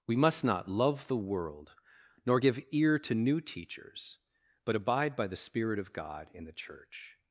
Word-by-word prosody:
We 115 Hz, -, +1 dB
must 160 Hz, +4 st, +5 dB
not 100 Hz, -8 st, +1 dB
love 135 Hz, +9 st, +1 dB
the 130 Hz, -, 0 dB
world 85 Hz, -8 st, -6 dB, 0.5 s
nor 125 Hz, +1 st, +5 dB
give 135 Hz, 0 st, +4 dB
ear 155 Hz, 0 st, +4 dB
to 120 Hz, -, -2 dB
new 135 Hz, +8 st, +2 dB
teachers, 85 Hz, -, -7 dB, 0.5 s
but 115 Hz, -, +1 dB
abide 125 Hz, +7 st, +1 dB
by 105 Hz, -, -1 dB
the 95 Hz, -1 st, -8 dB
spirit 110 Hz, -2 st, -1 dB
of 100 Hz, 0 st, -9 dB
God 75 Hz, 0 st, -10 dB
in 85 Hz, -2 st, -14 dB
the 80 Hz, -, -16 dB
church. -, -, -14 dB
115 Hz, 180 wpm, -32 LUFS, 95-140 Hz, 0.5 s, must